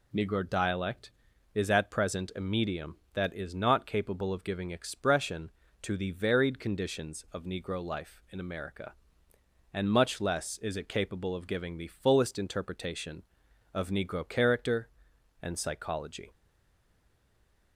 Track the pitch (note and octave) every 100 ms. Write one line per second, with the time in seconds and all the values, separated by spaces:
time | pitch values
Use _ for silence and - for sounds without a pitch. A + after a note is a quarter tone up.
0 | _ G#2 G2+ G2+ F2+ F#2+ F2+ F2+ F2+ -
1 | - _ _ _ _ G#2+ G2+ G#2 G#2 -
2 | G2 F#2+ F#2 - F#2+ G#2+ G#2+ F2 D2+ -
3 | _ - F#2+ G2 F#2 F2+ A2+ C3 - G#2+
4 | G2+ F#2 F#2+ F#2 - F2+ F2+ E2+ - -
5 | C3+ C#3+ - E2 E2 _ - _ - G2
6 | F#2+ F2+ G#2+ B2 C3+ C3 A2+ G2+ F#2 -
7 | D#2 D#2 - F2+ F2 F#2 F2 F#2 F2 D2+
8 | E2 - - F#2+ F2+ E2 C#2+ - - -
9 | _ _ _ _ _ _ _ F#2+ G2+ A2
10 | C3 - G2+ E2 - - G#2+ F#2+ - G#2+
11 | G2 F#2 F#2+ F2+ E2+ F#2 F2 E2+ E2+ -
12 | C3+ C3+ A#2+ - G2 G2+ F#2+ F2+ F2+ E2+
13 | - D#2 - _ _ _ _ F#2+ F2+ G2
14 | F2+ F2 D#2+ - B2 A#2+ - A#2 A2+ _
15 | - _ _ _ F2 E2+ - D2+ - D#2
16 | D2 - - _ _ _ _ _ _ _
17 | _ _ _ _ _ _ _